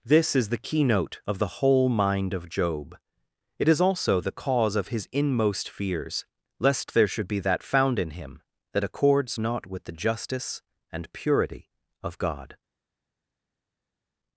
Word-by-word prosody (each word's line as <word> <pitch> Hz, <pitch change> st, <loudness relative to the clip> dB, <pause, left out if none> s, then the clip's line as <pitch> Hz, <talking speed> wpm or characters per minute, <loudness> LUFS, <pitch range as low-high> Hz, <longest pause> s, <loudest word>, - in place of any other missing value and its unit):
This 155 Hz, +5 st, +5 dB
is 125 Hz, -6 st, +2 dB
the 120 Hz, -, 0 dB
keynote 125 Hz, -, 0 dB
of 105 Hz, -1 st, -2 dB
the 105 Hz, -1 st, -3 dB
whole 135 Hz, -1 st, +5 dB
mind 100 Hz, -5 st, +1 dB
of 90 Hz, -2 st, -6 dB
Job. 80 Hz, -4 st, -3 dB, 0.6 s
It -, -, 0 dB
is 160 Hz, 0 st, +6 dB
also 180 Hz, -, +3 dB
the 95 Hz, -, -3 dB
cause 115 Hz, -5 st, 0 dB
of 100 Hz, -3 st, 0 dB
his 110 Hz, -5 st, -4 dB
inmost 125 Hz, -8 st, +1 dB
fears, 95 Hz, -4 st, -4 dB, 0.3 s
lest 135 Hz, +1 st, +1 dB
there 110 Hz, -2 st, +7 dB
should 105 Hz, 0 st, -4 dB
be 100 Hz, 0 st, -2 dB
that 95 Hz, -1 st, +1 dB
found 135 Hz, -4 st, +2 dB
in 80 Hz, -3 st, -2 dB
him 75 Hz, -4 st, -12 dB, 0.3 s
that -, -, +1 dB
accords 140 Hz, -4 st, +2 dB
not 115 Hz, 0 st, -2 dB
with 95 Hz, -1 st, -9 dB
the -, -, -10 dB
justice 115 Hz, +9 st, -3 dB, 0.3 s
and -, -, -9 dB
purity -, -, -1 dB, 0.3 s
of -, -, -7 dB
God. -, -, -5 dB
110 Hz, 155 wpm, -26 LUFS, 95-135 Hz, 0.6 s, there